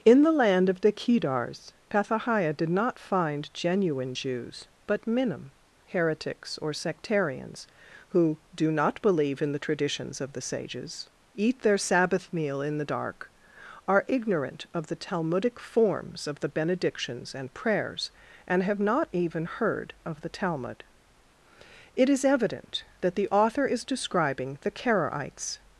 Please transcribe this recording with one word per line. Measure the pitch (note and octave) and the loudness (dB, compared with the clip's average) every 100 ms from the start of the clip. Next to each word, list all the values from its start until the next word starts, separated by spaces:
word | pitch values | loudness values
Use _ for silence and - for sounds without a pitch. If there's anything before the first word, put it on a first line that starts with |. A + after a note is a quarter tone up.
In | A3 B3+ | 10 10
the | D#4 | 8
land | D#4 A3 F#3 F#3+ | 6 4 6 4
of | F#3 | 4
the | G#3+ | 2
Kedars | G#3 - A#3+ E3 C3 A#2 - - _ _ | 2 2 2 2 -2 -4 -8 -18 _ _
Pethahiah | G#3 G#3 A3 B3 A3 D#3+ | -2 0 -2 0 0 0
did | D3+ E3 | 0 0
not | F3+ A#3 - | 0 0 -4
find | - F#3+ D#3+ D3 D3 | -2 0 0 -2 -8
genuine | - E3+ F#3+ F#3 C3+ C3 | -4 -2 0 0 -2 -4
Jews, | B2+ C3+ B2 - - - _ - | -6 -6 -6 -8 -16 -20 _ -4
but | G#3 A3+ | -4 0
minim, | A#3 C4 B2 C3+ _ _ _ _ | -2 -2 -4 -12 _ _ _ _
heretics | F#3 E3 D#3 C#3 - - - | 0 0 -2 -6 -10 -12 -8
or | D3+ | -6
sectarians, | D3 F3 D3+ - G3+ E3+ C3 B2+ - - _ - - - | -4 -6 -8 -2 0 0 -4 -12 -16 -20 _ -20 -20 -2
who | F3+ E3 D#3 _ | 2 2 0 _
"do | - D#3 | -2 0
not | D#3 D#3 - | 2 0 2
believe | A3 E3+ D3 C3+ | 2 2 2 0
in | D3 | -2
the | D3 | -2
traditions | - D3+ C#3+ - C3 C#3 | -2 0 -2 -2 -8 -8
of | C#3 | -8
the | C3 | -8
sages, | - B2+ - B2 C#3+ - - _ _ | -6 -6 -6 -10 -10 -14 -16 _ _
eat | - G#3+ B3 | -2 0 2
their | A3 G3 | 2 2
Sabbath | - F3+ F3+ F#3 - | 2 2 2 0 -2
meal | F3 D3 C#3 | -4 -2 -2
in | D3 D3+ | -4 -4
the | D3 | -2
dark, | B2 A#2+ - - _ - - - - - | -4 -4 -10 -18 _ -20 -20 -20 -10 2
are | F#3+ - | 2 4
ignorant | B3+ A3 E3+ C3 - - | -2 0 0 -2 -8 -8
of | F3 D#3 | -8 -6
the | E3 | -10
Talmudic | - F3 D#3+ F3+ A#3+ - | -6 -4 0 0 0 -4
forms | - A#3 A3 D#3 - - - | -2 2 2 2 -6 -10 -8
of | D3 | -6
the | D3 | -4
benedictions | D#3+ D#3+ F3+ E3 - - B2 - | -2 -2 0 -2 -2 -8 -8 -10
and | C3+ C3 | -10 -12
prayers, | - A#3 G3 B2 - - - - - - | -4 0 0 -2 -6 -10 -12 -20 -20 -2
and | F3+ | 0
have | F#3+ G3+ | 2 0
not | G3+ B3+ E4 | 2 2 0
even | F3+ E3+ E3 | 0 -2 -2
heard | E3 - G#3 - - - - | -6 -2 -2 -2 -6 -12 -12
of | D#3 | -8
the | E3 | -10
Talmud." | - F#3 D3+ A#2+ A2+ - _ _ _ _ _ _ - - - - - | -4 -4 -2 -8 -12 -18 _ _ _ _ _ _ -20 -20 -20 -10 2
It | C4 | 4
is | C4+ | 4
evident | C4+ C#4 G3+ C3 - - - - | 4 2 0 -4 -8 -10 -10 -4
that | F3+ G3+ | -2 0
the | G3+ | 2
author | G3+ A3 C#4+ | 4 4 2
is | C4 A#3+ - | 0 -2 -4
describing | B3+ - F#3+ D3+ C3+ C3 C#3+ | -6 -2 0 0 -2 -6 -6
the | G#3 | -6
Karaites. | - B3+ G#3 D3 D3 C3+ - - - - | -4 0 2 0 -4 -8 -10 -10 -10 -14